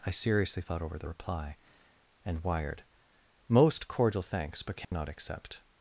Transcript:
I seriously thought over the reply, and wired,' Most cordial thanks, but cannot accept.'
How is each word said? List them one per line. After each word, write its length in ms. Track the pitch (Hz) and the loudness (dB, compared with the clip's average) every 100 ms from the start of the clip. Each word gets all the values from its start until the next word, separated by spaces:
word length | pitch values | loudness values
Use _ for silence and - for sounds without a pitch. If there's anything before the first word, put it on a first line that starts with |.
I 60 | - | 2
seriously 520 | - 117 107 95 - | 2 4 4 2 -2
thought 180 | - 85 | -4 -4
over 160 | 82 80 | -4 -6
the 120 | 73 | -10
reply, 500 | 78 - 85 73 73 _ _ _ _ _ _ | -10 -6 -6 -6 -12 _ _ _ _ _ _
and 180 | - 82 | -6 -4
wired,' 420 | 90 82 73 - - _ _ _ _ _ - | -2 -2 -4 -8 -16 _ _ _ _ _ 4
Most 400 | 117 156 - - | 6 6 4 -6
cordial 320 | - 117 101 | 2 2 2
thanks, 400 | - 98 76 - | -4 -4 -4 -6
but 160 | - - | -8 -10
cannot 320 | - 87 76 | -6 -6 -6
accept.' 540 | 76 - - - - _ _ | -6 -8 -8 -12 -20 _ _